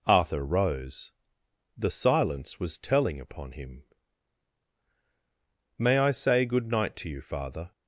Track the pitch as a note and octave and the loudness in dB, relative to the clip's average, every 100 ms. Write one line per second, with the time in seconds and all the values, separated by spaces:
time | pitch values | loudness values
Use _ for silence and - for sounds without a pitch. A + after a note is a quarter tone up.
0 | - G2 E2 D2+ C#2 F2+ F#2+ C2+ C2 - | 6 4 4 -4 0 2 2 -2 -8 -12
1 | - _ _ _ _ _ _ - G#2 - | -16 _ _ _ _ _ _ -4 -4 2
2 | B2+ D#3 G#2 C#2+ C2 - F2 - - C3+ | 4 4 2 -2 -10 -8 -8 -8 0 2
3 | A#2+ C#2+ B1+ - C#2 B1+ C2 B1+ _ _ | 2 -4 -10 -12 -12 -10 -12 -14 _ _
4 | _ _ _ _ _ _ _ _ _ _ | _ _ _ _ _ _ _ _ _ _
5 | _ _ _ _ _ _ _ - B2 C3+ | _ _ _ _ _ _ _ 0 2 4
6 | C#3 C3+ - B2+ B2 B2 A2+ A2+ G2+ - | 4 2 2 4 4 0 0 0 0 -4
7 | - C#2 - D2 C2+ D#2 F2 _ | -10 -10 -8 -6 -6 -8 -12 _